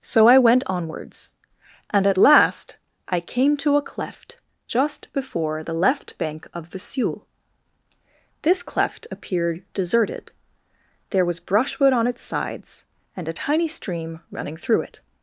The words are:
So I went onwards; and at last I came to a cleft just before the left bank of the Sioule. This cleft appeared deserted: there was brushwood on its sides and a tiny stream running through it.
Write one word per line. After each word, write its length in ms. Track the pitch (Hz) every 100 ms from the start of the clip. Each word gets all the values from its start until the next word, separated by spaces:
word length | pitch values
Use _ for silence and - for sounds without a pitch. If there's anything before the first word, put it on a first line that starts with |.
So 260 | - 233 220
I 100 | 262
went 260 | 240 254 -
onwards; 680 | 180 165 - - - - _ _ _ _ _ _
and 160 | 202 190
at 100 | 185
last 600 | 233 269 165 - - - _ _ -
I 120 | 180
came 360 | - 240 277 285
to 200 | 302 285
a 40 |
cleft 560 | 285 - 156 - - - _ _ -
just 440 | 233 294 - -
before 500 | 185 170 170 156 156
the 100 | 156
left 440 | 165 185 302 - -
bank 300 | 160 156 -
of 180 | 175 160
the 80 | 185
Sioule. 480 | - - 208 180 _ _ _ _ _ _ _ _ _ _ _ _
This 220 | 311 370
cleft 420 | - 175 147 - -
appeared 520 | - - 175 170 165 _
deserted: 580 | - 175 233 214 - - _ _ _ _ _ _ _ _
there 140 | 190
was 140 | 175 170
brushwood 540 | - 202 262 - 277
on 140 | 254 233
its 160 | 240
sides 600 | - 151 - 113 - - _ _ _
and 120 | - 170
a 60 |
tiny 360 | 165 - 311 330
stream 540 | - - 170 165 165 _
running 240 | - -
through 260 | 160 - 202
it. 180 | - - _ _